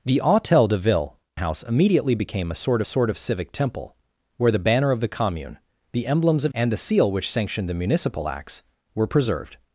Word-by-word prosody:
The 130 +2 +1
hôtel 170 - +5
de 105 0 0
ville, 90 -7 0 0.2
house, - - -3
immediately 150 - +2
became 100 -6 -4
a - - -6
sort 120 -4 +1
sort 120 +1 0
of 105 - -3
civic - - -2
temple, - - -4 0.4
where 120 -1 +4
the 110 - 0
banner 125 +9 +2
of 125 -3 0
the 115 - -1
Commune, 95 -9 -5 0.3
the 120 0 -3
emblems 155 +1 +2
of 145 -4 -1
and 120 -1 0
the 110 - -1
seal 200 - +4
which 95 -1 -1
sanctioned 105 -4 -2
the 90 - -4
municipal 90 +1 -1
acts - - -5 0.3
were 110 0 0
preserved. 110 - -1
115 Hz, 195 wpm, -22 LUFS, 105-140 Hz, 0.4 s, hôtel